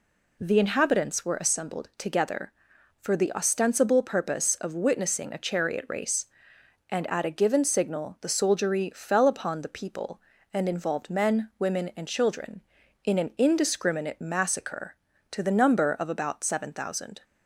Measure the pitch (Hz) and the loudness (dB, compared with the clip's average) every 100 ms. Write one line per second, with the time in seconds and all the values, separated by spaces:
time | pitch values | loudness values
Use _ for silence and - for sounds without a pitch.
0 | _ _ _ _ 175 208 202 233 302 196 | _ _ _ _ 2 4 4 2 4 2
1 | 151 - 175 - 165 - 165 - - - | 0 -4 -4 -2 0 -2 -6 -10 -12 -10
2 | 190 175 156 - - _ _ _ _ _ | -4 -2 -2 -4 -10 _ _ _ _ _
3 | - 190 180 - - - 233 233 233 254 | -2 0 0 0 -2 2 2 2 4 4
4 | 254 196 170 - - - 170 160 226 - | 4 -2 -2 -2 -2 -2 -4 0 0 0
5 | 180 - - - - 190 165 - - - | -2 -4 -6 -8 -4 -2 -2 -4 -6 -8
6 | - - - _ - - _ _ _ 185 | -4 -4 -6 _ -20 -20 _ _ _ -4
7 | 165 175 165 156 208 277 277 - 156 151 | -2 -2 -2 2 2 4 2 0 0 -4
8 | 151 185 170 - 196 202 196 196 190 - | -8 -10 -6 0 2 4 2 0 -2 -8
9 | - 208 269 262 180 160 147 - 190 - | 2 6 6 4 -6 -6 -8 -10 -10 -8
10 | - - _ _ _ 196 185 175 170 147 | -8 -10 _ _ _ -2 0 0 -2 -4
11 | - 180 214 220 220 _ 190 185 180 - | -2 0 2 2 -2 _ 0 0 -4 -8
12 | 160 - 233 - - - _ _ _ _ | -8 0 0 0 -12 -14 _ _ _ _
13 | - 190 165 - 269 320 294 - 180 160 | 0 2 0 2 4 4 2 0 -2 -2
14 | 151 - 165 175 185 - - - - _ | -6 -8 -6 -2 -2 -2 -6 -12 -14 _
15 | _ _ _ - 190 196 262 214 151 - | _ _ _ -4 0 4 6 6 2 0
16 | 160 165 151 - - 156 147 147 131 - | -4 -4 -4 -4 -4 -4 -6 -8 -8 -8
17 | - - _ _ | -10 -18 _ _